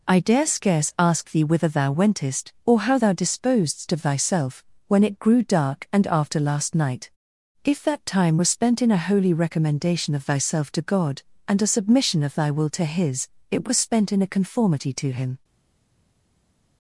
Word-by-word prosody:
I 185 -1 +5
dare 230 - +2
scarce 175 - +1
ask 170 -3 +2
thee 160 - +2
whither 165 +2 +1
thou 145 -3 0
wentest, 160 -5 -1
or 235 -2 +5
how 265 +5 +2
thou 220 -6 +3
disposedst 180 - -1
of 165 - -3
thyself, 140 -1 -1 0.2
when 200 -1 +4
it 210 -2 -1
grew 235 +2 +4
dark 160 -10 -1
and 200 0 +3
after 160 0 -1
last 145 0 -1
night. 145 -7 -3 0.5
If 285 0 -1
that 295 -3 -2
time 175 -4 +2
was 175 0 +3
spent 235 +6 +2
in 240 - +4
a 205 - +3
holy 190 +1 +1
recommendation 165 -1 -1
of 140 -1 -5
thyself 145 +1 -1
to 165 - -3
God, 155 -5 -2 0.3
and 205 0 +1
a - - +2
submission 230 - +3
of 140 -1 -4
thy 150 -2 -1
will 155 +1 -1
to 175 +4 -3
his, 155 -5 -2 0.2
it - - -3
was 255 -3 +2
spent 215 -4 +1
in 200 - +2
a - - 0
conformity 185 - -1
to 135 0 -4
him. 130 0 -6
170 Hz, 180 wpm, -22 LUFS, 150-205 Hz, 0.5 s, I